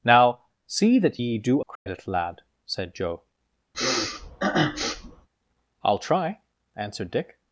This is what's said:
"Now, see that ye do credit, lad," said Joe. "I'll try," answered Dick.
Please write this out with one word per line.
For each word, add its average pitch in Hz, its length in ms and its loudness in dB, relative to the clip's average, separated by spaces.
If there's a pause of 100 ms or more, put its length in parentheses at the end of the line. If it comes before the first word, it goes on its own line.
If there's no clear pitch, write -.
"Now, 120 360 6 (260)
see 240 340 2
that 170 200 0
ye 120 220 -4
do 123 300 2
credit, - 380 -12
lad," 85 360 -6 (240)
said 92 280 -8
Joe. 85 280 -6 (2500)
"I'll 101 160 2
try," 175 400 -2 (360)
answered 101 360 -10
Dick. - 280 -6 (120)